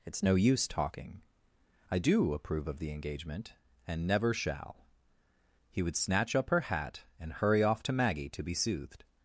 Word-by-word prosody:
it's - - -7
no 95 - +5
use 120 +7 +5
talking. - - -6 0.7
I 90 - 0
do 85 -4 +4
approve 75 +1 -5
of 75 -2 -6
the 75 -1 -5
engagement; 75 +7 -8 0.3
and 85 0 -4
never 105 +5 +3
shall." 115 - -5 0.9
He - - -2
would 85 -3 -3
snatch 110 +6 +2
up 130 - +1
her 175 0 +4
hat, - - -5
and 80 0 -10
hurry 105 +3 +4
off 110 +1 +2
to 135 - -1
Maggie 95 - 0
to - - -8
be 85 - -5
soothed. - - -3
95 Hz, 175 wpm, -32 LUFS, 80-110 Hz, 0.9 s, no